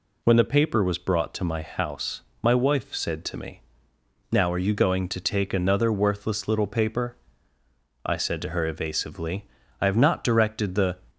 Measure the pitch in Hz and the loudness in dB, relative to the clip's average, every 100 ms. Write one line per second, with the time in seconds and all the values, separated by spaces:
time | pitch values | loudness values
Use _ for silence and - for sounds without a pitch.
0 | _ _ - 117 113 143 147 117 92 85 | _ _ 4 4 4 2 2 0 0 0
1 | - 87 - - 90 80 80 - 80 71 | 0 0 0 -4 -2 -2 -6 -4 -4 -4
2 | - - _ _ 120 123 131 143 - - | -10 -12 _ _ 0 2 2 0 -4 -8
3 | - 80 - - - - _ _ _ _ | -4 -4 -6 -8 -10 -14 _ _ _ _
4 | _ _ _ 113 90 90 92 104 101 92 | _ _ _ 0 2 0 0 2 2 2
5 | 92 92 - 101 98 95 90 98 113 101 | -2 -4 -2 -2 0 0 2 2 2 2
6 | 101 101 - 104 - 110 101 117 110 120 | 0 0 -4 -4 -2 0 0 0 -2 -2
7 | 123 - _ _ _ _ _ _ _ _ | -6 -10 _ _ _ _ _ _ _ _
8 | - 87 - 82 80 85 80 80 80 78 | -4 -4 -2 -4 -2 -2 -2 -2 -4 -4
9 | - 78 82 95 - _ _ _ 101 101 | -8 -6 -4 -6 -8 _ _ _ 0 4
10 | 135 131 - 113 107 - 101 95 92 90 | 2 2 0 2 2 0 -2 0 0 -2
11 | - | -14